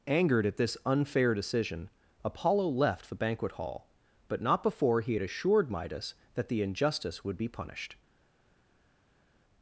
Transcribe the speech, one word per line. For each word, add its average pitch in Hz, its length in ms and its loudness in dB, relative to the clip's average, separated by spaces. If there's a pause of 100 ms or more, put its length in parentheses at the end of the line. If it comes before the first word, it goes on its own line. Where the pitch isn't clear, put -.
Angered 135 380 4
at 101 120 0
this 120 280 0
unfair 135 480 2
decision, 101 560 -2 (340)
Apollo 185 460 0
left 131 400 0
the 104 60 -8
banquet 110 380 -2
hall, - 420 -10 (320)
but - 140 -2
not 143 220 2
before 120 380 2
he 110 140 -2
had 101 80 0
assured 180 480 2
Midas 82 440 -6 (200)
that - 140 -4
the 110 140 0
injustice 98 640 -2
would 98 140 -4
be 113 120 -4
punished. - 480 -10 (1700)